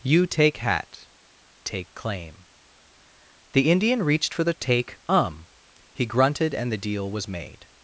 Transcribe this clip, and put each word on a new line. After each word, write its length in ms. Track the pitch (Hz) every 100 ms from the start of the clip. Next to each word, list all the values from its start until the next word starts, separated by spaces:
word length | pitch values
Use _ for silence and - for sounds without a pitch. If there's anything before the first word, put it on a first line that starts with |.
"You 220 | 127 160
take 320 | 180 - 151 -
hat. 520 | 117 87 - - - _ _ _ _ _
take 280 | - 98 90
claim." 520 | - 113 98 82 76 92 _ _ _ _ _ _ _ _ _ _
The 220 | 135 135
Indian 320 | 180 220 247
reached 280 | 151 151 -
for 120 | -
the. 80 | 165 165
"Take 380 | - 123 - - -
um," 400 | 185 104 78 82 _ _ _ _
he 100 | -
grunted 500 | 120 113 135 147 160
and 160 | - 127
the 60 | 110
deal 340 | 104 101 98
was 160 | 104 101
made. 420 | 90 71 76 - _